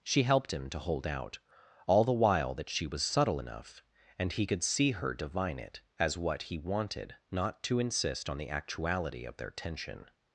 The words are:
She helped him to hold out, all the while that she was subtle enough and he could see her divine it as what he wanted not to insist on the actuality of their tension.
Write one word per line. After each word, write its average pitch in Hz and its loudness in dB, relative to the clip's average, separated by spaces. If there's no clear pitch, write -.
She - 4
helped 131 4
him 69 -4
to 78 -6
hold 73 0
out, 67 -4
all 104 8
the 123 4
while 95 4
that 73 -6
she - -2
was 73 -2
subtle 120 2
enough 60 -10
and 90 0
he 104 0
could 95 0
see 143 2
her 76 -4
divine 76 -4
it 52 -14
as 82 2
what 80 -2
he 87 -6
wanted 92 -4
not 95 -2
to 123 2
insist 113 -2
on 71 -4
the 71 -6
actuality 76 -4
of 60 -10
their 58 -8
tension. - -8